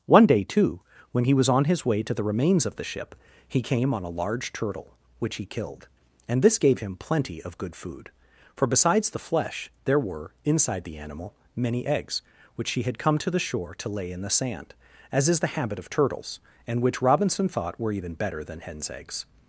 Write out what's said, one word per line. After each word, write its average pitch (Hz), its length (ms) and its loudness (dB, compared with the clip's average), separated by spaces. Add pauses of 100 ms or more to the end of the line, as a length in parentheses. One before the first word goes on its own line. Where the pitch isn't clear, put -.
One 196 200 10
day, 117 180 6
too, 92 380 0 (300)
when 123 140 2
he 131 100 4
was 131 160 6
on 135 160 4
his 170 200 0
way 107 180 2
to 127 100 -4
the 113 100 -2
remains 131 420 2
of 104 100 -6
the - 80 -10
ship, - 320 -10 (320)
he 131 140 0
came 127 320 0
on 101 100 -4
a 87 60 -6
large 92 440 -4
turtle, - 420 -8 (240)
which 113 160 -4
he 104 100 -8
killed, 101 420 -10 (400)
and 123 140 2
this 214 160 6
gave 139 220 4
him 98 160 -6
plenty 135 460 -4
of - 160 -10
good 90 180 -8
food, - 360 -12 (440)
for 131 120 2
besides 170 420 2
the - 100 -6
flesh, - 520 -4 (140)
there 143 140 4
were, 82 340 -6 (120)
inside 147 380 0
the 78 140 -10
animal, 76 360 -10 (220)
many 120 320 -2
eggs, 127 360 -2 (340)
which - 160 -6
he 123 100 -2
had 120 160 -4
come 151 200 2
to 175 120 -2
the 175 100 0
shore 85 360 -4
to - 140 -8
lay 95 220 -4
in 90 100 -8
the 98 80 -6
sand, 117 440 -4 (380)
as 139 180 2
is 170 100 2
the 160 80 0
habit 107 320 -2
of - 100 -14
turtles, - 500 0 (260)
and 120 160 0
which 123 200 2
Robinson 170 460 4
thought 87 320 -4
were 113 120 -2
even 90 220 -4
better 78 300 -4
than 80 160 -10
hen's 78 320 -10
eggs. 69 360 -12 (240)